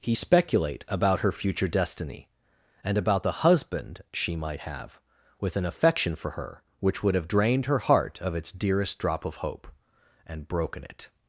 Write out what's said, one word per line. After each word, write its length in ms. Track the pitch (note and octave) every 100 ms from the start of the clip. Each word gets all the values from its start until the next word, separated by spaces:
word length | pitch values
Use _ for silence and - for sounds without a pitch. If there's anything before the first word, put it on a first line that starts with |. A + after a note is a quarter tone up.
He 140 | -
speculate 720 | A2+ - F3 F3 G#2 D2+ C#2 -
about 320 | F#2 G2 F#2
her 120 | G#2
future 360 | - G2+ F2+ F#2
destiny, 600 | G2 F2+ - D#2 A#1 - _ _ _ _ _
and 140 | - G2+
about 260 | F#2+ G2
the 180 | F#2+ - E3
husband 560 | F3+ - E2 - - -
she 220 | - -
might 260 | E2 D#2 D2+
have, 380 | - C#2+ - - _ _ _ _
with 160 | F#2+ F#2+
an 80 |
affection 500 | F2 - E3 E3 -
for 160 | D#2+ D#2
her 320 | - C2+ - _ _
which 180 | F#2+ -
would 120 | G2+
have 120 | F#2 D#2+
drained 380 | G#2 A2 C3
her 140 | C3+ C3+
heart 420 | - B2 - -
of 140 | F2+
its 160 | E2 -
dearest 480 | F2+ G2 G2 G2 -
drop 260 | F2 D#2+
of 120 | F2 -
hope, 300 | D2+ - - - _ _ _ _ -
and 200 | D#2+ D2
broken 360 | E2+ E2 -
it. 260 | - - - _